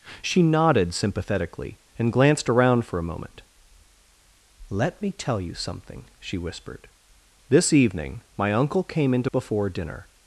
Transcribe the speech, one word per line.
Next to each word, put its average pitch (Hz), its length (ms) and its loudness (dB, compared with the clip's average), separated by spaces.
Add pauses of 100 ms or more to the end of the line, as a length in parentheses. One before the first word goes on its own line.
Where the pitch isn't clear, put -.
(200)
She - 220 2
nodded 156 500 4
sympathetically - 840 -4 (200)
and 117 140 0
glanced 143 360 4
around 123 360 4
for - 140 -6
a 82 100 -6
moment. - 340 -12 (1300)
"Let 113 320 -4
me 202 100 -4
tell 117 280 -4
you 85 140 -8
something," - 560 -12 (100)
she - 200 -8
whispered. - 500 -12 (600)
"This 151 220 4
evening 104 520 2 (120)
my 101 160 0
uncle 143 320 0
came 139 300 0
into 123 160 0
before 107 400 -2
dinner. - 380 -10 (180)